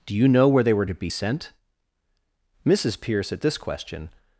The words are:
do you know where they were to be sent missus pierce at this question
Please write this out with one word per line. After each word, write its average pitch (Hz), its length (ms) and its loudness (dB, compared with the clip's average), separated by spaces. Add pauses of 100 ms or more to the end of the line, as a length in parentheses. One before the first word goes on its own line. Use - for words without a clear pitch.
do 104 100 -6
you 117 120 4
know 131 200 6
where 135 160 4
they 113 100 4
were 101 140 0
to 90 80 -6
be 85 160 -6
sent 110 460 -6 (1120)
missus 139 320 0
pierce 104 340 -4
at 92 80 -8
this 147 160 -2
question 80 540 -12 (300)